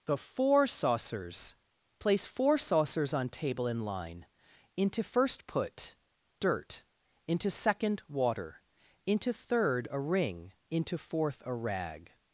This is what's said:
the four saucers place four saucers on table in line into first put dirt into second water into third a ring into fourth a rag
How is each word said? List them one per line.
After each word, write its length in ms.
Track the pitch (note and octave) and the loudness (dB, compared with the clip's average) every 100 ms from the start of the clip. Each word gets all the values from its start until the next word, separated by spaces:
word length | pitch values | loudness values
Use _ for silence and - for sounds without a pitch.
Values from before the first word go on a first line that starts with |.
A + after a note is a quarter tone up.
the 120 | - C#3+ | 0 -2
four 480 | - - C4+ C#4+ | -2 0 6 6
saucers 880 | C#4 - C#3 A#2 - A2 F2 - - - _ _ _ _ | 4 2 2 2 0 -6 -6 -10 -14 -16 _ _ _ _
place 260 | G#3+ G3+ | 2 2
four 320 | - - C4 D4 | 0 0 4 4
saucers 560 | - E3 D3+ E3 C#3+ | 4 2 2 0 0
on 160 | D3 B2+ | 0 -2
table 380 | - D3 A#2+ B2 | -4 -4 0 -2
in 180 | A#2 | -2
line 400 | G#2+ F#2+ E2+ F2 - _ _ - _ | -2 -4 -6 -10 -16 _ _ -20 _
into 280 | - G3 - | -2 0 0
first 420 | - B3 C4 - | -2 0 0 -2
put 480 | - C#3 G#2 - - - _ _ _ _ | -4 -2 -2 -6 -16 -18 _ _ _ _
dirt 440 | F#3+ G#2+ - - _ _ _ _ - | 0 0 -4 -18 _ _ _ _ -4
into 240 | E3+ G3+ | 0 0
second 500 | - A3+ G3+ G#3+ G#3 - | 0 0 0 -2 -2 -4
water 540 | C#3+ B2 A2+ E2 - _ _ _ _ | 0 0 0 -8 -12 _ _ _ _
into 260 | - G#3 B3 | -2 0 0
third 560 | A#3 - A#3+ F3+ B2 A#2+ | -6 -2 2 2 0 -2
a 80 | C#3 | -4
ring 540 | C#3+ F#3+ C3+ F2 F2 _ _ | 0 0 0 -4 -12 _ _
into 260 | E3 D#3+ E3 | -2 -2 -6
fourth 460 | - D#3+ D3+ C3 | -4 -2 -2 -2
a 80 | - | -8
rag 600 | A#2+ A2+ F#2+ E2+ D#2 E2+ _ _ | -4 -2 -2 -4 -8 -16 _ _